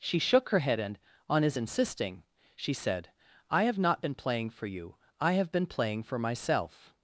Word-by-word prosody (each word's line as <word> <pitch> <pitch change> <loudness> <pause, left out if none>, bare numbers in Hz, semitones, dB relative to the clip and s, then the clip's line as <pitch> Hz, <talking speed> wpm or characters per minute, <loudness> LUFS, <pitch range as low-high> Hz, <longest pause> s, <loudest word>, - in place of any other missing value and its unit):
She 175 - +1
shook 255 +10 +5
her 200 - +5
head, 135 -9 +2
and, 105 -1 -4 0.3
on 155 +1 +4
his 145 -4 +2
insisting, 115 - -2 0.3
she - - -3
said, - - -3 0.4
"I 205 - +4
have 235 -3 +2
not 170 -2 +3
been 155 -4 -3
playing 115 -4 -2
for 115 -2 -9
you; 90 -2 -9 0.2
I 165 +4 +4
have 190 -3 +1
been 180 0 +2
playing 110 -8 -2
for 125 +2 -5
myself." 115 +1 -2
135 Hz, 195 wpm, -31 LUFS, 110-175 Hz, 0.4 s, shook